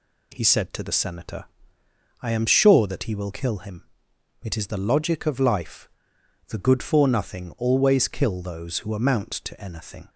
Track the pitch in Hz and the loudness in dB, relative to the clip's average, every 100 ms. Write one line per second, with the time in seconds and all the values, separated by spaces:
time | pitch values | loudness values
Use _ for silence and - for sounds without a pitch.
0 | _ _ _ - 113 113 92 - 87 - | _ _ _ -4 0 0 -2 -6 -4 -4
1 | 98 87 - 87 - _ - _ _ _ | -4 -8 -10 -12 -12 _ -20 _ _ _
2 | _ _ 120 113 110 - - 156 101 92 | _ _ -2 0 2 4 8 6 4 -2
3 | - 104 101 - 127 104 - 90 - _ | -4 -4 -4 -4 -4 -4 -8 -14 -18 _
4 | _ _ _ _ 110 113 101 101 101 143 | _ _ _ _ -6 -6 -4 -4 2 2
5 | 156 165 156 127 131 101 85 - - _ | 2 -2 -2 2 2 2 -4 -14 -20 _
6 | _ _ _ _ _ 104 131 127 - 151 | _ _ _ _ _ -2 2 2 4 4
7 | 139 117 - 95 90 - 123 131 135 135 | 4 2 -2 -10 -10 -4 0 4 4 4
8 | - - 123 92 90 82 85 - 107 107 | 0 0 0 0 -6 -8 -6 -6 -4 0
9 | 127 120 - - - - 98 82 - - | 2 0 -2 -10 -12 -12 -10 -10 -12 -16
10 | - | -16